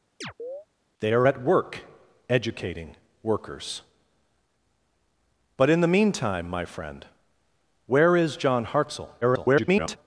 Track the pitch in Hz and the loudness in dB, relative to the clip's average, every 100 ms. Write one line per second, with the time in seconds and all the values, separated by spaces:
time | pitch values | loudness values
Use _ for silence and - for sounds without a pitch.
0 | _ _ - - 480 554 - _ _ _ | _ _ -18 -14 -14 -14 -18 _ _ _
1 | 107 117 127 131 127 175 - - - - | 0 4 2 2 0 0 0 -14 -18 -20
2 | _ _ - 123 113 - 101 85 80 78 | _ _ -2 -2 -2 -8 -10 -10 -14 -18
3 | _ _ 110 104 - 69 - - _ _ | _ _ -4 -4 -4 -14 -12 -14 _ _
4 | _ _ _ _ _ _ _ _ _ _ | _ _ _ _ _ _ _ _ _ _
5 | _ _ _ _ _ - 135 170 170 185 | _ _ _ _ _ 0 4 4 4 4
6 | 214 - 113 90 85 90 85 - 78 69 | 2 0 -4 -4 -4 -6 -6 -10 -12 -14
7 | - _ _ _ _ _ _ _ - 131 | -20 _ _ _ _ _ _ _ 0 4
8 | 170 175 165 127 143 123 113 147 147 - | 6 4 0 0 0 0 0 -2 -2 -8
9 | 78 - 123 123 120 139 113 196 - - | -14 -2 0 2 4 2 4 0 0 -10